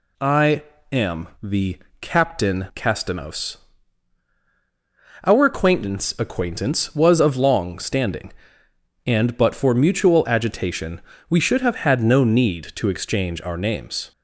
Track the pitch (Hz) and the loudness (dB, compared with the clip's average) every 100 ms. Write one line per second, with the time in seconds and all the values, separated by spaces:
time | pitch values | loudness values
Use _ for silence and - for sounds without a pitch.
0 | _ _ 135 147 151 147 - _ _ 135 | _ _ 0 2 2 0 -4 _ _ -2
1 | 98 82 - - 104 101 95 90 _ _ | -2 -4 -10 -12 -4 -2 -2 -4 _ _
2 | - 170 165 - 101 95 95 - 123 104 | -2 0 0 0 -2 -2 -6 -4 -4 -2
3 | - 90 73 - - - _ _ _ _ | -6 -8 -8 -10 -12 -14 _ _ _ _
4 | _ _ _ _ _ _ _ _ _ _ | _ _ _ _ _ _ _ _ _ _
5 | _ - - 226 277 - 185 185 101 95 | _ -6 2 4 4 4 2 2 -2 -4
6 | - - 113 - 87 85 104 - - 147 | -6 -6 -6 -4 -4 -4 -4 -4 -4 2
7 | 165 165 151 131 135 113 87 87 - 135 | 4 6 4 4 2 2 -2 -10 -4 -2
8 | 120 80 - - _ _ _ _ _ _ | -2 -4 -12 -20 _ _ _ _ _ _
9 | - 113 120 120 117 - 135 120 151 - | -2 0 0 2 0 2 0 4 2 4
10 | 185 170 120 113 110 - 92 - 82 85 | 4 4 2 0 -2 -4 -6 -6 -8 -10
11 | - - _ 170 - 254 247 - 156 127 | -16 -20 _ 0 2 0 0 0 0 2
12 | 113 135 120 117 120 85 - - 107 90 | 4 4 4 4 2 -2 -10 -4 -4 -4
13 | - 107 90 92 90 85 104 92 57 - | -4 -2 -2 -6 -8 -4 -4 -4 -8 -12
14 | - _ | -12 _